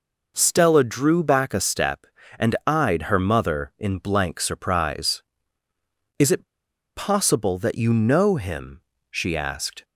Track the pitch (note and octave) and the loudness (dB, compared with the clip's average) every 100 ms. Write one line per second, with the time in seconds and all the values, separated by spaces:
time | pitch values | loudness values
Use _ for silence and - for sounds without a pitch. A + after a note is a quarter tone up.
0 | _ _ _ - - F3+ E3+ D#3 B2 A2+ | _ _ _ -2 0 4 6 6 4 0
1 | C#3+ E3+ D3+ C3+ C3 G2 - - C#2+ D2 | 2 2 2 0 2 -2 -2 -2 -2 -4
2 | _ _ - - A2+ A2 - D#3 B2+ E2 | _ _ -20 -2 -2 0 -2 0 0 -2
3 | E2+ G2 F#2+ A2+ F2 D2 C#2+ _ G#2 F#2 | 0 0 2 2 0 -4 -6 _ -6 -4
4 | G2+ G2+ F2+ - - E2+ - F2+ D#2 - | -2 0 -2 -4 -8 -6 -2 0 -2 -4
5 | - - _ _ _ _ _ _ _ _ | -4 -6 _ _ _ _ _ _ _ _
6 | _ _ C#3+ G3 _ _ _ _ _ - | _ _ 0 0 _ _ _ _ _ -12
7 | - G3+ - C3+ G#2+ F2+ G2+ - A#2 A2+ | -2 0 0 0 0 -2 -4 0 0 2
8 | A2 D3+ G#3 E3+ F#2 D2+ C2 C#2 _ _ | 2 2 2 0 -4 -8 -10 -18 _ _
9 | _ - F#2+ D#2 C#2+ C#2 - - _ | _ -6 -4 -2 -4 -6 -10 -12 _